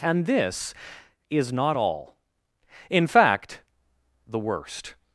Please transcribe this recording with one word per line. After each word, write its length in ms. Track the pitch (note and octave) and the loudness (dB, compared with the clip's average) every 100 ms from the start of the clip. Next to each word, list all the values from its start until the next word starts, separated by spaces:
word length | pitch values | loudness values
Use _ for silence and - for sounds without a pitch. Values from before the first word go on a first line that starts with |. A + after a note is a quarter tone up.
And 240 | E3 F3 | 0 0
this 480 | E3 C4 F#2+ - - - - - - _ _ | 2 0 0 -4 -12 -14 -20 -20 -20 _ _
is 220 | D3+ B2 | -2 0
not 260 | B2+ D3 C#3+ | 0 0 0
all 420 | G2+ D#2 C2+ _ _ _ _ _ _ - - | -2 -2 -12 _ _ _ _ _ _ -20 0
in 160 | F#3 | 2
fact, 580 | E3 A#3 E3 G2+ - - _ _ _ _ _ _ - | 4 6 6 2 -4 -20 _ _ _ _ _ _ -8
the 120 | A2+ | -6
worst. 560 | G#2+ F2+ - - - - _ | -4 -4 -6 -16 -16 -20 _